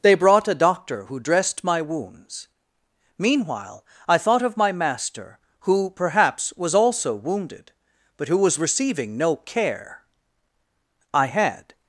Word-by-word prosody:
They 200 -1 +8
brought 195 +3 +5
a 200 - +1
doctor 170 - 0
who 135 +4 -10
dressed 185 +10 0
my 175 -2 0
wounds. 155 -4 -10 0.7
Meanwhile; 245 +6 -2 0.2
I 170 - +6
thought 225 +9 +2
of 245 -3 -3
my 205 -2 +3
Master, 170 -4 -5 0.2
who, 190 0 0
perhaps, 180 +4 +1
was 175 -2 -3
also 235 +3 +3
wounded, 175 - -7 0.4
but 145 +1 -7
who 180 - +3
was 190 -5 +3
receiving 165 - -1
no 160 -1 +1
care! - - -5 1.1
I - - +4
had - - -2
185 Hz, 135 wpm, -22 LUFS, 165-205 Hz, 1.1 s, They